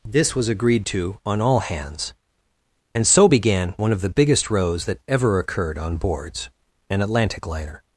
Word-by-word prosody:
This 145 +7 +1
was 125 -3 -1
agreed 115 -1 +1
to 95 +1 -4
on 105 0 -2
all 125 +1 +3
hands, 75 -5 -7 0.8
and 115 -1 0
so 195 +2 +9
began 100 - +2
one 110 +1 -1
of 100 -4 -2
the 100 - -2
biggest 145 +7 +3
rows 85 -5 -1
that - - -5
ever 125 -7 +1
occurred 85 -4 -4
on 80 +2 -5
boards 80 - -6 0.4
an 100 +1 0
Atlantic 110 0 -1
liner. 80 -2 -9
100 Hz, 175 wpm, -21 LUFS, 90-115 Hz, 0.8 s, so